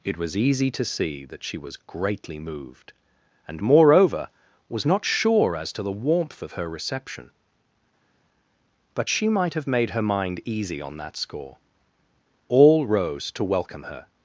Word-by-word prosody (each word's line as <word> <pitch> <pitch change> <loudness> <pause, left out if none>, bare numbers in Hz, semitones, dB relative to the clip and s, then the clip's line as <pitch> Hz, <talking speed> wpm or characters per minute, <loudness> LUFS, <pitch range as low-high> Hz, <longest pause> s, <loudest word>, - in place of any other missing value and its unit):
It - - -4
was 85 +1 -5
easy 135 +4 +1
to 125 0 -4
see 70 -9 -4
that 65 - -16
she - - -6
was - - -12
greatly 90 -3 -6
moved 75 -5 -12 0.5
and, 80 +1 -11
moreover, 150 - +6 0.4
was 115 - -5
not 190 +7 +2
sure 220 - +3
as 80 +1 -6
to 105 - -7
the 100 - -4
warmth 150 - -2
of - - -10
her 85 - -6
reception. 80 - -8 1.6
But - - -4
she 215 - +2
might 180 -6 0
have 155 -3 -5
made 120 -3 +1
her 115 -1 -2
mind 95 -4 -2
easy 105 -9 -5
on 75 +1 -11
that 75 - -11
score. 65 0 -8 0.9
All 150 +4 +8
rose 100 - -2
to - - -4
welcome - - -3
her. - - -13
105 Hz, 160 wpm, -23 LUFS, -, 1.6 s, All